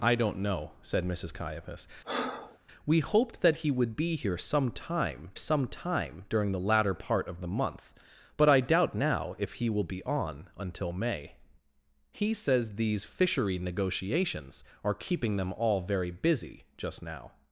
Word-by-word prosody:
"I 120 +2 +6
don't 110 -4 0
know," 100 -1 -2
said - - -1
Missus 90 -1 -2
Caiaphas. - - -8 1.0
"We 160 +2 +5
hoped 220 - +2
that 165 -3 +6
he 155 -3 0
would 125 -4 +1
be 165 +3 0
here 100 -10 -1
some 135 - +2
time 85 - -3
some 145 -5 +1
time 140 - -3
during 105 -3 +1
the 95 - -1
latter 105 0 +4
part - - -1
of 85 - -9
the 90 - -5
month, - - -3 0.4
but 150 0 +6
I 140 -2 +9
doubt 165 +7 +3
now 145 -2 0
if 100 -1 -3
he 120 - -1
will 105 -2 +1
be 95 0 -7
on - - -3
until 90 -2 -4
May. 95 -5 -3 0.8
He 210 +1 0
says 125 - +2
these 110 -2 0
fishery 130 - +1
negotiations 95 - -1 0.2
are 105 0 +2
keeping 115 - -1
them 95 -1 -2
all 105 -2 +2
very 90 -1 -1
busy 145 - 0
just - - -5
now." 80 -8 -10
110 Hz, 165 wpm, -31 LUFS, 95-150 Hz, 1.0 s, I